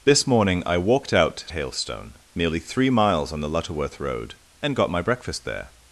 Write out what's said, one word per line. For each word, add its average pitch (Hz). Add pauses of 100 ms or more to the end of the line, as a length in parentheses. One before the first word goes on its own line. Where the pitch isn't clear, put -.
This 143
morning 101
I 87
walked 117
out 80 (120)
Hailstone, 62 (240)
nearly 82
three 131
miles 101
on 76
the 76
Lutterworth 78
road, 60 (260)
and 143
got 98
my 87
breakfast 95
there. 50 (180)